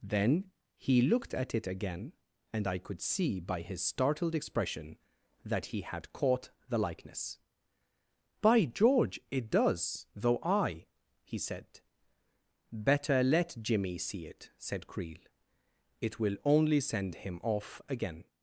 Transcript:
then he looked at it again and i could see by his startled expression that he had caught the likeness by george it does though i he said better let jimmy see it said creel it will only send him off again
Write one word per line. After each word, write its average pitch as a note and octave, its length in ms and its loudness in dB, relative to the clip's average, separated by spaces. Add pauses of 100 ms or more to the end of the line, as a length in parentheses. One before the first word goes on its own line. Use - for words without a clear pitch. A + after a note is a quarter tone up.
then G#2+ 500 2 (240)
he B2+ 260 4
looked G#3 320 2
at - 200 -2
it A2+ 140 -2
again F#2+ 460 -4 (380)
and G#2+ 160 -2
i F#2 120 -2
could - 220 -8
see B2+ 380 0
by F2+ 220 -4
his F2+ 220 -8
startled D3+ 520 0
expression E2+ 640 -4 (480)
that G#2 220 -2
he G#2 140 -4
had - 320 -8
caught B2+ 360 0 (200)
the A#2+ 80 0
likeness - 600 -6 (1040)
by A3+ 240 6
george G3 540 2 (100)
it B2 200 -2
does E3+ 680 0
though A#2+ 260 2
i D#3+ 460 0 (360)
he - 140 -8
said - 440 -8 (920)
better C3 520 2
let D#3 380 2
jimmy G2 360 0
see E2+ 280 -6
it - 300 -14
said - 300 -6
creel E2 320 -6 (840)
it A2+ 180 -4
will G2+ 260 2
only D3+ 360 4
send G2 360 -2
him F2+ 260 -8
off G#2+ 460 -4
again F2+ 360 -4 (180)